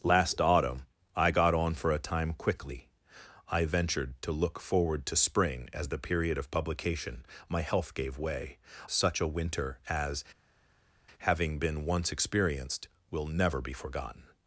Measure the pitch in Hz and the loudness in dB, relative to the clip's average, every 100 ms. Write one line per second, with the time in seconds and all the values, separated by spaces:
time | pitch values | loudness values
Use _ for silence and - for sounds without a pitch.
0 | 90 90 87 - 80 87 65 64 - _ | 6 6 6 2 6 6 4 -4 -12 _
1 | _ - 85 85 85 82 82 80 82 76 | _ 2 2 6 4 4 2 0 0 0
2 | - 82 80 80 - - 69 60 - _ | -2 -2 -2 0 -2 -2 -8 -12 -14 _
3 | _ - - - - 85 82 87 85 76 | _ -20 -20 -20 -4 0 2 2 0 -2
4 | 65 - - 78 85 - - 95 85 76 | -4 -6 -4 0 0 -2 0 2 2 -2
5 | 69 - - 104 85 62 62 - 76 76 | 0 0 2 2 2 0 -8 -6 -4 -4
6 | - 85 82 71 69 - 76 78 87 80 | -2 0 0 -2 -2 -2 -2 -4 -4 -4
7 | - 58 - - - 85 78 95 - - | -6 -10 -16 -20 -4 -2 0 0 0 -6
8 | 67 69 78 69 - - - - - - | -6 -4 -4 -4 -8 -14 -20 -18 -4 0
9 | 95 - 80 78 80 73 67 67 - 80 | 0 0 -2 0 -2 -2 -4 -8 -6 -4
10 | 73 71 - - _ _ _ _ _ _ | -2 -6 -10 -20 _ _ _ _ _ _
11 | - - - 87 82 76 78 76 76 87 | -20 -4 0 2 2 0 0 0 0 0
12 | 87 73 - 104 90 69 65 - - _ | 0 -2 0 2 2 0 -6 -10 -10 _
13 | _ 80 76 82 90 67 65 65 67 65 | _ -6 -2 2 2 0 -4 -8 -6 -6
14 | 60 - - _ | -8 -12 -20 _